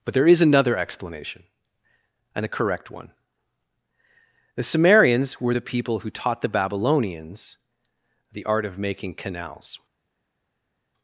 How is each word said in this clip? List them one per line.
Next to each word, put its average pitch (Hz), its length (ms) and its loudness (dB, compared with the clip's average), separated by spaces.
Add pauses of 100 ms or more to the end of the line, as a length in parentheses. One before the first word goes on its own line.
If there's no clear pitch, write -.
But 107 100 -6
there 139 140 4
is 170 140 8
another 139 360 4
explanation, 85 640 -8 (880)
and 107 100 -4
the - 140 -8
correct 98 320 -2
one. 87 220 -16 (1400)
The 113 80 -4
Sumerians 160 760 4
were 123 140 0
the 120 100 0
people 117 380 -4
who 110 120 -6
taught - 320 -4
the 127 60 -2
Babylonians 98 1080 -2 (760)
the 104 120 -12
art 107 220 0
of 92 120 -10
making 98 380 -6
canals. 87 640 -12 (1200)